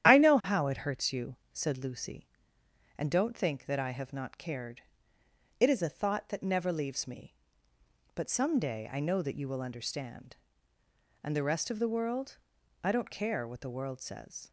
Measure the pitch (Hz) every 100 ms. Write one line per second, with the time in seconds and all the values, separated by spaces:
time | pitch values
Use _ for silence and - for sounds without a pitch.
0 | 214 277 302 277 185 196 139 135 147 135
1 | - 127 123 127 _ - 156 135 131 123
2 | - - _ _ _ _ _ _ _ -
3 | 151 175 226 233 170 139 - 139 131 127
4 | 135 139 131 - - 139 120 120 _ _
5 | _ _ _ _ _ _ 262 233 160 -
6 | 202 208 - 202 190 185 175 165 139 135
7 | - 120 - _ _ _ _ _ _ _
8 | _ - 160 - 285 302 147 110 110 139
9 | 151 190 143 - 139 131 127 123 - 147
10 | 127 117 123 - _ _ _ _ _ _
11 | _ _ 147 151 143 160 - 214 226 226
12 | 226 247 269 - _ _ _ _ 175 240
13 | - - 214 175 117 123 135 123 135 131
14 | - 110 113 - -